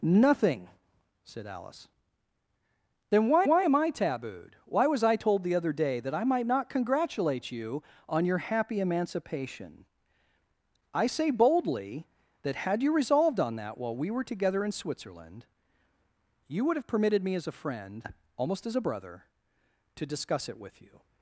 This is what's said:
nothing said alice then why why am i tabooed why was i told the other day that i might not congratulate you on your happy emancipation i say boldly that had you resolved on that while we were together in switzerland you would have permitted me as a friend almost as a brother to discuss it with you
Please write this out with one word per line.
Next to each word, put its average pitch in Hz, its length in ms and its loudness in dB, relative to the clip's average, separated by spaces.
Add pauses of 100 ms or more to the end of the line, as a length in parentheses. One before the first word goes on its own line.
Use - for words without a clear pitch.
nothing 175 680 4 (540)
said 110 220 -12
alice 95 420 -14 (1200)
then 220 180 4
why 339 180 6
why 330 160 6
am 294 140 4
i 311 160 2
tabooed 113 640 -4 (100)
why 233 220 2
was 262 160 2
i 226 120 4
told 202 280 2
the 175 100 2
other 170 180 2
day 139 280 0
that 135 140 -4
i 185 100 -2
might 254 220 0
not 254 240 0
congratulate 233 840 0
you 117 320 -6 (240)
on 160 180 0
your 180 120 2
happy 220 420 -2
emancipation 160 1040 -4 (1040)
i 180 140 2
say 311 240 0
boldly 190 800 2 (360)
that 139 120 -4
had 208 260 0
you 285 100 2
resolved 269 480 2
on 117 160 0
that 107 220 -8
while 117 180 -6
we 151 140 -4
were 247 140 -4
together 196 400 -2
in 208 80 -2
switzerland 92 760 -10 (1000)
you 185 180 -2
would 330 120 2
have 277 120 -6
permitted 214 340 2
me 190 120 0
as 175 120 -4
a 151 60 -4
friend 110 640 -8 (240)
almost 165 280 -4
as 226 80 -6
a 254 60 0
brother 98 460 -6 (680)
to 156 120 -8
discuss 147 420 -6
it 110 100 -12
with 98 240 -16
you - 200 -20 (200)